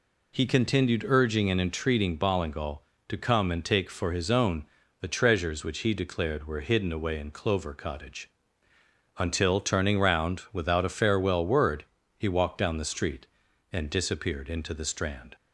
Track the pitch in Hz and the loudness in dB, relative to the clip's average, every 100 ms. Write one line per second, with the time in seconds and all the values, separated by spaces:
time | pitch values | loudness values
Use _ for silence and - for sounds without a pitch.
0 | _ _ _ - 127 131 113 135 131 113 | _ _ _ -2 2 4 4 2 4 2
1 | - 131 123 107 101 92 90 - - 120 | 4 4 4 2 2 2 0 0 0 2
2 | 95 78 98 92 80 78 76 73 _ _ | 2 2 2 2 0 -4 -6 -6 _ _
3 | - 107 - 117 92 85 - 104 - - | -10 -6 2 2 2 -2 2 0 0 -4
4 | 92 87 82 123 110 82 73 _ _ _ | -2 -2 0 2 2 0 -6 _ _ _
5 | 92 - 123 107 85 76 - 76 113 95 | -8 2 4 4 0 -4 -8 -4 -2 -2
6 | 87 - 82 76 76 76 69 113 95 80 | -4 -4 -2 -4 -6 -8 0 0 0 -2
7 | 80 78 76 - 117 98 76 73 82 69 | -4 -4 -8 -6 -2 -2 -4 -10 -8 -8
8 | 71 - - _ _ _ _ _ _ _ | -12 -16 -16 _ _ _ _ _ _ _
9 | _ - 90 - 98 98 - 98 95 101 | _ -4 -2 2 2 2 2 2 2 2
10 | 98 82 82 90 - 92 82 87 90 - | 4 2 0 -4 -6 -4 0 2 0 2
11 | 107 98 95 87 85 139 107 73 - _ | 2 4 2 0 2 2 2 -2 -10 _
12 | _ _ 104 90 87 - 95 80 76 - | _ _ -2 2 0 0 -2 -2 -6 -4
13 | 90 69 - _ _ _ _ 92 73 95 | -4 -4 -18 _ _ _ _ -6 -2 -2
14 | 87 95 92 71 78 82 78 80 76 - | -2 -4 -4 -6 -6 -8 -6 -8 -8 -4
15 | 80 65 62 - _ | -6 -6 -16 -20 _